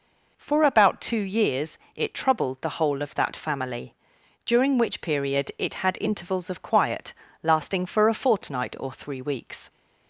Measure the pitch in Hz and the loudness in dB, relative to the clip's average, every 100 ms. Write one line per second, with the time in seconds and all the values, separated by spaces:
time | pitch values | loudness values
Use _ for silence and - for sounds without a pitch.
0 | _ _ _ _ - 302 302 247 196 - | _ _ _ _ -2 2 4 6 6 4
1 | - 226 196 208 190 127 156 - _ - | -4 -2 0 2 2 0 -4 -6 _ -6
2 | 156 - - 247 135 131 156 - 156 139 | -4 0 0 2 0 -2 -6 0 0 0
3 | 143 - 135 - - 139 127 123 127 _ | -4 -2 -2 -2 -6 -4 -4 -8 -10 _
4 | _ _ _ _ - 240 269 254 220 - | _ _ _ _ 0 2 4 2 0 -2
5 | - 147 139 139 143 - 180 - 190 - | -2 -2 0 0 -2 -6 -6 0 -2 0
6 | - 214 180 190 175 180 - 214 135 110 | -4 -4 -2 -4 -4 -10 0 2 2 -2
7 | - - - _ 160 156 - 185 180 214 | -8 -14 -20 _ 2 2 2 -2 0 2
8 | 214 220 269 214 - 135 113 - 131 - | 2 2 0 0 -2 -4 -4 -6 -8 -8
9 | - 131 139 139 _ - - _ _ _ | -8 -6 -4 -6 _ -8 -8 _ _ _